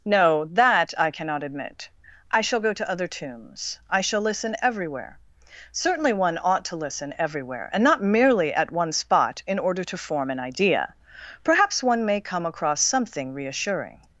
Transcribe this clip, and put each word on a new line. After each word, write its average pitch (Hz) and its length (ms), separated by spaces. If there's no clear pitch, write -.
No, 170 420
that 185 520
I 160 140
cannot 151 320
admit. 139 440
I 226 100
shall 226 180
go 214 140
to 208 180
other 180 160
tombs, - 800
I 190 140
shall 208 200
listen 214 380
everywhere. 175 600
Certainly 311 420
one 185 260
ought 185 260
to 180 100
listen 143 440
everywhere 131 520
and 202 120
not - 180
merely 208 500
at - 200
one 165 220
spot 143 520
in 196 140
order 180 240
to 175 160
form 139 320
an 131 80
idea. 127 560
Perhaps 359 400
one 233 200
may 208 160
come 175 280
across 151 340
something 147 540
reassuring. 139 680